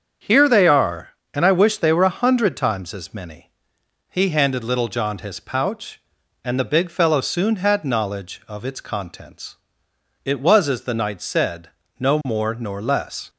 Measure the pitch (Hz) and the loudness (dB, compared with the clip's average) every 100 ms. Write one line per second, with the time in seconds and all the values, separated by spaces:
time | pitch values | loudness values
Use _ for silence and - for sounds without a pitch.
0 | _ _ - 240 285 226 180 143 95 85 | _ _ 2 4 6 6 6 6 2 -2
1 | - _ _ 143 175 180 214 - 156 165 | -12 _ _ 0 2 4 2 4 2 4
2 | 185 180 247 254 214 139 127 98 90 101 | 2 2 0 2 0 0 -2 -2 -8 -10
3 | - 107 85 78 _ _ _ _ _ _ | -10 -10 -10 -14 _ _ _ _ _ _
4 | _ 180 190 151 139 131 113 123 120 120 | _ -2 0 2 0 0 -2 -2 0 -2
5 | 107 101 101 90 - 135 156 226 - - | -2 -4 -8 -12 -6 -2 -2 -4 -14 -20
6 | _ _ _ _ 127 127 113 156 180 - | _ _ _ _ -4 -4 0 0 0 0
7 | 165 147 - 170 208 202 202 202 151 117 | 2 2 0 -2 0 0 0 0 0 -2
8 | 104 101 90 - - 104 120 135 - 107 | -2 -4 -8 -16 -12 -8 -8 -10 -6 -6
9 | 87 - 76 82 - - _ _ _ _ | -6 -12 -20 -18 -18 -18 _ _ _ _
10 | _ _ 135 135 143 208 147 123 - 113 | _ _ -6 0 4 4 4 -4 -2 -2
11 | 107 101 - 170 120 85 - _ _ _ | -2 -4 -4 -2 -2 -4 -16 _ _ _
12 | 127 151 135 110 110 113 110 98 113 135 | 0 0 0 -2 -2 -4 -6 -6 -2 -2
13 | - - - | -4 -14 -16